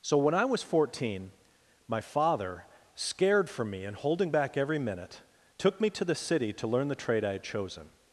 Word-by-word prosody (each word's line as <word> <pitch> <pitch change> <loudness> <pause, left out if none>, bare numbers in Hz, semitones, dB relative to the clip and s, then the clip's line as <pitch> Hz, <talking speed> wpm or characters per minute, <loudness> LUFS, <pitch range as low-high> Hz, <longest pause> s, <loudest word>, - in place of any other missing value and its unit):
So, 150 - +3
when 150 +2 +5
I 195 +7 +5
was 240 -4 0
fourteen, 125 - 0 0.6
my 115 -1 -2
father, 145 - 0 0.3
scared 195 +1 +3
for 120 - -4
me 95 -2 -7
and 100 +1 -8
holding 160 - 0
back 145 -3 +1
every 145 +3 +1
minute, 100 -9 -6 0.4
took 195 +2 +2
me 215 - +4
to 200 0 -3
the 165 -3 +1
city 130 -8 0
to 115 - -6
learn 125 +5 +1
the 140 - -2
trade 110 -4 0
I 100 - 0
had 95 - -7
chosen. 90 -6 -7
140 Hz, 200 wpm, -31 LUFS, 105-165 Hz, 0.6 s, when